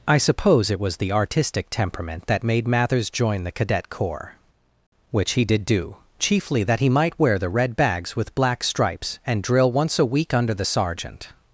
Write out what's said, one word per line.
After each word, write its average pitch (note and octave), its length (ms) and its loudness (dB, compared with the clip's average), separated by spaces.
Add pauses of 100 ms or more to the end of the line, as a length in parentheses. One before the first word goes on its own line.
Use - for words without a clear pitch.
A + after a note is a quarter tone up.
I - 100 6
suppose C3+ 540 4
it F#2+ 80 -2
was F#2+ 180 -2
the F#2+ 140 -2
artistic G#2 580 0
temperament F2 580 -4
that G#2 160 -2
made A2+ 240 0
Mathers A#2+ 420 0
join G#2 340 -2
the F2 80 -4
cadet G#2 380 -2
corps; - 460 -6 (760)
which G2 220 0
he B2 120 2
did G#2+ 200 2
do, G2+ 320 0 (220)
chiefly D#3 440 0
that A2+ 160 0
he C3+ 100 4
might D3+ 300 0
wear A#2+ 180 4
the F2+ 120 -2
red A#2 260 -2
bags F#2 400 -2
with - 200 -4
black B2+ 280 0
stripes, - 600 -2
and G#2+ 180 -2
drill B2+ 280 4
once C#3+ 280 -2
a D#3 60 4
week C#3 280 -2
under A#2+ 200 2
the F#2+ 120 -2
sergeant. - 680 -4 (240)